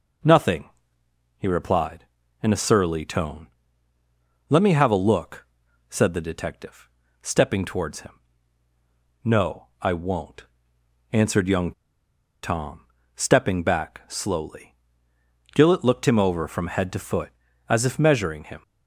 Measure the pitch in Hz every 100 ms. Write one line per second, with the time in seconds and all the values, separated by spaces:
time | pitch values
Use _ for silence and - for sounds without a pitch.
0 | _ _ 156 165 - 82 - _ _ _
1 | _ _ _ _ 98 85 - 90 78 82
2 | _ _ _ _ 110 101 - 110 90 80
3 | 78 - 78 78 - _ _ _ _ _
4 | _ _ _ _ _ 151 208 147 135 101
5 | 98 95 - - _ _ _ _ _ -
6 | 101 87 82 80 82 - - - _ _
7 | _ _ - - 220 98 90 92 78 -
8 | - _ _ _ _ _ _ _ _ _
9 | _ _ 113 110 85 - _ _ 95 87
10 | 87 90 73 - - _ _ _ _ _
11 | _ 110 107 107 92 92 87 - _ _
12 | _ _ _ _ - 85 76 80 _ _
13 | _ - - 135 - 90 87 85 78 -
14 | _ - 107 85 78 - - _ _ _
15 | _ _ _ _ _ - 156 - 120 123
16 | - 113 95 87 78 - 85 - 92 -
17 | - 92 78 _ _ _ _ 117 127 127
18 | 156 131 90 76 80 73 _ _